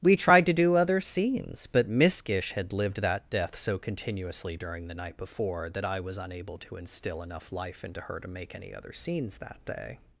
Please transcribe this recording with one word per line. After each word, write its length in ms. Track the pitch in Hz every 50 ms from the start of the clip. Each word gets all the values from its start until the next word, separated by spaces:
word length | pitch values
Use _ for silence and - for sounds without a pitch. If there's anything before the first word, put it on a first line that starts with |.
| -
We 120 | 180 196
tried 320 | - - - 180 180 175
to 60 | 175 170
do 220 | 170 170 175 175
other 240 | 170 175 175 190 190
scenes, 680 | - - - 180 196 247 269 220 - - - - - -
but 160 | - 123 117
Miss 360 | 101 110 123 151 185 180 - -
Gish 300 | - 101 95 - - -
had 200 | 104 92 92 101
lived 280 | 98 104 101 95 -
that 280 | 101 90 90 101 - -
death 260 | - 101 85 - -
so 220 | - - - 101
continuously 800 | 92 - - 101 - - 120 104 98 92 87 87 - - 90 82
during 300 | 80 - 85 85 85 85
the 80 | 85 85
night 200 | 85 90 87 85
before 540 | - 92 - - - 110 98 87 85 82 85
that 160 | 90 98 98
I 140 | 95 95 95
was 180 | 90 92 95
unable 400 | 98 87 92 90 90 87 - 82
to 180 | - - - -
instill 460 | 90 87 - - - - 98 82 80
enough 300 | 87 87 85 82 - -
life 320 | 95 90 92 90 90 - -
into 180 | 92 87 87
her 180 | - - 90 85
to 80 | -
make 280 | 92 90 90 90 - -
any 180 | - - 50 50
other 200 | 50 - - -
scenes 440 | - - 170 170 170 131 101 -
that 220 | - - - - - _
day. 360 | - - - - 117 113 - - _ _ _